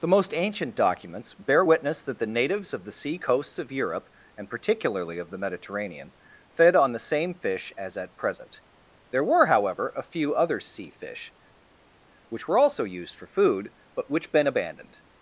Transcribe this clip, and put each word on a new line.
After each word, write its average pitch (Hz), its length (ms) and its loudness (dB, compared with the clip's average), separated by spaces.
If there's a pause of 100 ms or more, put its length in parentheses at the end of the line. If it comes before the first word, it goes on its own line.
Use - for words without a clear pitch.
The 175 160 4
most 190 160 2
ancient 175 420 -4
documents 92 600 -2
bear 151 280 4
witness 160 420 2
that 131 160 -6
the 110 140 -2
natives 160 400 0
of 90 120 -8
the 101 60 -10
sea 156 280 -6
coasts - 400 -2
of 135 140 -8
Europe, 101 360 -4 (280)
and 101 120 -12
particularly 104 720 -2
of 85 100 -8
the 95 80 -10
Mediterranean, 92 760 -8 (340)
fed 170 300 6
on 135 160 6
the 117 60 -6
same 156 340 -2
fish 98 460 -4
as 95 180 -8
at 92 180 -8
present: - 460 -6 (500)
there 131 140 0
were, 302 220 6
however, 107 500 2
a 131 60 -4
few 151 320 -2
other 143 260 2
sea - 300 -8
fish, - 440 -14 (920)
which - 200 -8
were 180 100 2
also 269 260 2
used 90 300 -8
for - 140 -20
food, 117 440 2 (220)
but - 160 -6
which 156 220 -4
been 147 160 4
abandoned. 90 500 -4 (240)